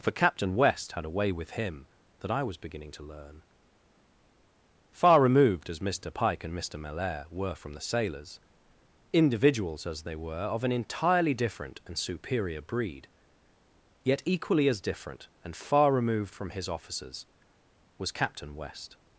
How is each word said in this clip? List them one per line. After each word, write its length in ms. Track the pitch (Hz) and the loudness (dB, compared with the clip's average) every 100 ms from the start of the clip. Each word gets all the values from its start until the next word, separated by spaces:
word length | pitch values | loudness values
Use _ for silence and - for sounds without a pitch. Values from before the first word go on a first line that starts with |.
For 100 | - | -2
Captain 440 | - 175 - 95 | 2 0 2 -2
West 380 | 95 131 - - | 4 4 4 -8
had 120 | - | -8
a 60 | 80 | -6
way 200 | 90 104 | -2 -2
with 200 | 85 80 | -2 -6
him 340 | - 107 73 67 _ _ _ | -6 -6 -8 -18 _ _ _
that 100 | 95 | -6
I 100 | 127 | -4
was 160 | 127 - | -4 -8
beginning 320 | 80 76 76 | -12 -12 -14
to 120 | - | -14
learn. 380 | 73 76 73 76 _ _ _ _ _ _ _ _ _ _ _ _ _ _ _ | -16 -16 -16 -20 _ _ _ _ _ _ _ _ _ _ _ _ _ _ _
Far 300 | - 175 160 | 4 8 8
removed 480 | 131 131 131 90 - | 8 8 6 4 -6
as 100 | 80 | -4
Mister 300 | 98 - 85 | -4 -4 -8
Pike 340 | - 113 87 | -2 -2 0
and 120 | 82 | -6
Mister 200 | 87 - | -8 -8
Mellaire 520 | 78 76 78 92 76 76 | -10 -8 -6 -4 -6 -10
were 240 | 85 95 | -6 -6
from 220 | 85 - | -6 -12
the 120 | 73 - | -12 -4
sailors, 520 | 120 104 71 76 - _ _ _ _ _ _ _ | -2 -2 -6 -14 -20 _ _ _ _ _ _ _
individuals 720 | 170 156 113 139 123 90 78 | 4 6 6 4 4 -4 -4
as 160 | 87 80 | -8 -8
they 140 | 85 | -8
were 340 | 80 82 80 101 | -8 -8 -6 -4
of 140 | 110 | -2
an 80 | 127 | -2
entirely 640 | 123 113 - 165 180 165 | -2 -4 -2 2 2 2
different 460 | 120 117 - 69 - | 0 -2 -4 -14 -14
and 140 | - 85 | -10 -8
superior 600 | - 85 - 123 95 78 | -6 -8 -4 -2 -2 -6
breed, 480 | 73 120 107 67 - _ _ _ _ _ _ _ _ _ 127 | -6 -4 -4 -8 -18 _ _ _ _ _ _ _ _ _ 0
yet 180 | 139 - | 0 0
equally 440 | 185 - 170 139 | -2 2 4 4
as 100 | 110 | 2
different 480 | - 85 - 67 - _ | -2 -4 -10 -14 -18 _
and 100 | 87 | -14
far 380 | 85 - 143 147 | -12 2 6 6
removed 420 | 131 117 110 98 | 6 4 0 -2
from 180 | - 92 | -6 -8
his 180 | 95 92 | -6 -6
officers 560 | 82 - - 65 - - _ _ _ _ _ _ _ | -8 -8 -12 -12 -16 -18 _ _ _ _ _ _ _
was 160 | 92 | -8
Captain 420 | - 135 - 73 73 | -2 -2 -2 -12 -10
West. 400 | 71 - - - _ | -12 -12 -18 -20 _